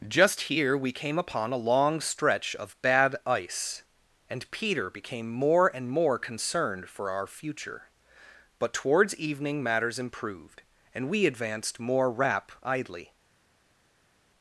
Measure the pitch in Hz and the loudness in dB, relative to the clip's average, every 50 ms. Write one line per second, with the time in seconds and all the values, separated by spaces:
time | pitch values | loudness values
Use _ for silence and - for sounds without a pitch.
0 | 101 107 107 156 185 202 - - - - 143 156 147 131 139 143 131 127 123 - | -10 0 6 6 6 6 6 -2 -4 -2 0 0 2 2 2 2 0 -2 -4 -4
1 | 151 147 151 170 180 - - 120 110 117 135 123 113 113 123 135 139 147 160 156 | -6 -2 -2 -2 -4 -2 -2 -2 0 0 -2 0 2 4 4 6 6 4 2 0
2 | - - - - 151 143 104 - - - - - 104 98 - _ - 127 131 131 | -4 -6 -4 2 2 2 2 2 0 -6 -6 -8 -10 -12 -12 _ 2 4 6 6
3 | 135 135 135 - _ 127 123 107 90 - - - - - - - _ _ _ _ | 6 4 2 -2 _ 0 0 0 0 -6 -6 -6 -6 -6 -8 -12 _ _ _ _
4 | _ _ _ _ _ _ 120 127 - _ - - 220 214 190 135 95 90 - 101 | _ _ _ _ _ _ -10 -10 -8 _ -8 -4 -2 -2 0 -2 -2 -4 -8 -12
5 | - - 131 117 113 113 117 123 139 147 165 175 180 185 - 131 127 123 131 156 | -12 -10 -8 -8 -6 -6 -2 0 4 6 6 6 6 4 2 -2 -6 -2 0 2
6 | 170 147 123 110 - - 113 107 - - - 175 156 117 98 92 90 - - - | 4 4 2 0 -2 -8 -8 -6 -6 -2 -2 -2 -2 -2 -4 -6 -8 -12 -8 -6
7 | 101 98 95 98 98 95 - - - 151 147 - - - 58 - - _ _ _ | -6 -4 -2 -4 -4 -6 -10 -10 -10 -10 -8 -8 -10 -12 -12 -14 -16 _ _ _
8 | _ _ _ - - - - - _ _ _ _ 117 117 - - - 135 147 175 | _ _ _ -20 -20 -20 -20 -20 _ _ _ _ -4 -2 -2 -2 2 4 6 6
9 | 214 202 - - 160 151 147 135 147 143 147 147 131 117 113 113 113 117 113 131 | 4 4 2 -6 -4 -6 -4 -4 -4 -4 -4 -2 0 2 2 2 2 0 -2 -4
10 | 127 123 - - - 107 98 85 80 - - - _ _ _ _ _ _ _ - | -6 -6 -6 -6 -6 -6 -6 -8 -14 -20 -20 -20 _ _ _ _ _ _ _ -6
11 | 127 139 202 214 196 156 127 113 120 110 107 110 107 - - - 120 120 127 131 | -4 -2 2 2 2 2 2 0 -6 -4 -4 -6 -6 -8 -8 -6 -4 0 2 2
12 | 131 127 113 113 139 131 104 98 - - - - - 127 131 131 123 - 90 87 | 2 2 2 2 2 2 2 0 -4 -6 -20 -10 -4 -4 -2 -2 -4 -6 -10 -14
13 | - - _ _ _ _ _ _ _ _ _ _ _ _ _ _ _ _ _ _ | -14 -16 _ _ _ _ _ _ _ _ _ _ _ _ _ _ _ _ _ _
14 | _ _ _ _ _ _ _ _ | _ _ _ _ _ _ _ _